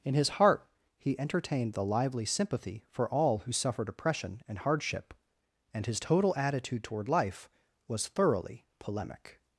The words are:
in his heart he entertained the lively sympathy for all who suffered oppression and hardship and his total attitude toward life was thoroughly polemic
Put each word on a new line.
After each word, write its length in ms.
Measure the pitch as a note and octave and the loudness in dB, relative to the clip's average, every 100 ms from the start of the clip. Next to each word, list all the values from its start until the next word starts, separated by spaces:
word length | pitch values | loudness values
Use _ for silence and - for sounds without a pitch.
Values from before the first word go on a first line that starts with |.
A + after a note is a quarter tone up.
in 100 | C#3+ | 2
his 160 | C#3 C#3+ | 2 2
heart 380 | - G3+ - - _ _ _ | 6 6 6 -4 _ _ _
he 220 | C#3 B2+ | -2 -2
entertained 540 | D3 F3+ - C#3 A#2 | 0 -2 0 0 0
the 100 | G2+ | 0
lively 420 | G2 A2 C3+ B2 | 0 2 0 -2
sympathy 580 | A2 - G3+ A#2+ G2 G2 _ | -2 0 0 -2 -4 -10 _
for 200 | - B2 | -2 0
all 300 | C3+ D#3 G#2+ | 2 2 2
who 120 | - | -2
suffered 380 | - C3+ - G#2 | -2 -2 -2 -6
oppression 520 | - D#3+ D3 F#2 G2+ - | -2 -2 -2 -6 -10 -10
and 120 | G2+ | -4
hardship 540 | C#3 D#3 - - - - _ _ _ _ _ | 0 0 -2 -6 -8 -20 _ _ _ _ _
and 120 | A2 | -6
his 140 | G#2 A2 | -4 -4
total 380 | - E3 G3 D3+ | 2 4 4 2
attitude 480 | C#3 C#3 - A#2+ | 0 -2 -4 -6
toward 240 | - G#2+ G#2 | -6 -6 0
life 420 | E3+ G#2+ - - _ _ _ - | 0 0 -6 -18 _ _ _ -8
was 200 | A2 - | -6 -4
thoroughly 580 | - F#3+ G2+ - A#2+ _ _ | 2 2 2 -4 -14 _ _
polemic 600 | - G#2 F#2+ - - - _ | -6 -6 -6 -10 -18 -20 _